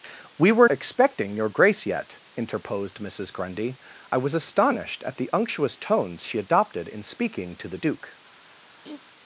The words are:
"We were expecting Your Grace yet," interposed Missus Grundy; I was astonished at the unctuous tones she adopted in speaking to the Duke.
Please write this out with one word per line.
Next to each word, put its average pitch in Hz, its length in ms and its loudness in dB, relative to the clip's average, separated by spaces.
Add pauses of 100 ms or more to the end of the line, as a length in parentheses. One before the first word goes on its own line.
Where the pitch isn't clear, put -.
(380)
"We 185 120 8
were 233 180 8
expecting 117 680 2
Your 110 100 2
Grace 190 380 4
yet," 87 340 -4 (160)
interposed 101 640 -6
Missus 98 300 -8
Grundy; 98 480 -6 (340)
I 131 60 2
was 135 160 0
astonished 160 680 0
at 127 120 -8
the 127 160 -6
unctuous 165 460 -2
tones 104 440 -2
she - 160 -4
adopted 104 520 0
in 104 120 -12
speaking 92 540 -6
to - 120 -12
the 90 100 -8
Duke. - 400 -4 (1080)